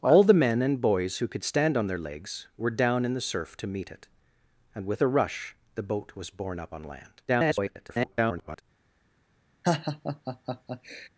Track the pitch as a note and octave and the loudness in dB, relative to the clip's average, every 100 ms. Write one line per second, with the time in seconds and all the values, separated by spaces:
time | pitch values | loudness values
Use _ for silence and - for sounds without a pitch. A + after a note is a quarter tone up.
0 | B2+ E3 G3+ F#3+ B2+ A2+ C3 C3+ A#2 F#2+ | 8 8 8 6 6 2 2 2 2 2
1 | F#2 - A#2+ A2 - D3 D#3 C3 G2+ F2+ | 0 -4 -4 -4 -2 0 2 0 -2 -4
2 | D2+ D2+ F#2+ - - - A#2 A#2 B2 B2 | -6 -10 -12 -14 -16 -6 -4 0 0 2
3 | A#2+ B2+ - F#2 D#2+ - G#2 G2 F2+ - | -2 -4 -4 -6 -6 -10 -6 -6 -8 -14
4 | - _ _ _ _ _ _ A2 F#2+ G#2 | -20 _ _ _ _ _ _ -10 -6 0
5 | C3+ C3+ A2+ - - - _ - G2 G#2 | 2 2 0 -4 -12 -18 _ -10 -4 -6
6 | - - F2+ F#2+ F#2+ F2+ D#2+ D#2+ D2+ C2+ | -6 -14 -14 -10 -8 -8 -10 -12 -12 -14
7 | - - - B2 D#3 D3+ G2+ - - A#2 | -18 -16 -2 2 2 0 -2 -6 -6 -4
8 | A#2+ - A2+ F2 - D2+ _ _ _ _ | -2 0 0 -2 -10 -14 _ _ _ _
9 | _ _ _ _ _ _ F3 D#3 - D3 | _ _ _ _ _ _ 0 0 -2 -8
10 | C#3+ C#3+ - B2+ - B2 - B2 - - | -8 -8 -10 -10 -10 -12 -12 -14 -14 -20
11 | - | -20